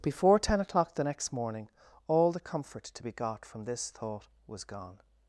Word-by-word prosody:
Before 185 +8 +6
ten 210 -1 +2
o'clock 175 -4 +1
the 150 - 0
next 145 0 -3
morning 110 -4 -6 0.4
all 165 +2 +6
the 180 - -6
comfort 160 -4 -8
to 115 - -13
be 120 - -7
got 110 -2 -6
from 110 -2 -13
this 120 0 -4
thought 110 -2 -9 0.2
was - - -11
gone. 95 -1 -14
135 Hz, 195 wpm, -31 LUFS, 110-170 Hz, 0.4 s, Before